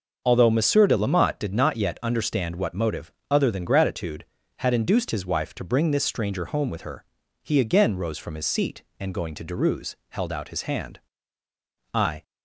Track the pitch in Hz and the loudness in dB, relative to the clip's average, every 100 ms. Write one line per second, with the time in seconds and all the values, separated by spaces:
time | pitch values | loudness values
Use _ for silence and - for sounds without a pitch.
0 | _ _ 127 120 117 113 - 214 202 110 | _ _ 2 6 6 4 4 4 6 4
1 | 110 175 92 - 98 104 147 117 95 - | 4 2 2 0 -2 2 0 2 -2 -2
2 | 117 120 - 104 85 85 90 95 113 82 | -2 -2 -2 -2 -2 -2 -4 0 -2 -2
3 | 76 _ _ 147 135 95 87 139 135 - | -10 _ _ 2 2 0 2 2 2 -2
4 | 90 78 - _ _ _ 127 120 110 233 | -8 -8 -14 _ _ _ 0 0 2 0
5 | - 107 92 85 78 - 87 127 165 143 | 0 -4 0 -2 -2 -8 -2 0 2 0
6 | - - 104 95 87 147 139 82 78 69 | -2 -4 -4 -2 -4 -2 -4 -6 -8 -12
7 | _ _ _ _ - 147 113 185 175 92 | _ _ _ _ 0 0 4 4 4 0
8 | 85 78 - 78 - - 185 - _ _ | -4 -6 -8 -6 -4 -2 -4 -6 _ _
9 | 98 92 82 78 82 90 160 78 - - | -6 -4 -4 -6 -8 -2 0 -2 -8 -14
10 | _ - 87 80 73 - - 135 64 - | _ -6 -4 -4 -6 -10 -6 -6 -6 -14
11 | _ _ _ _ _ _ _ _ _ 117 | _ _ _ _ _ _ _ _ _ -2
12 | 98 76 _ _ | -2 -4 _ _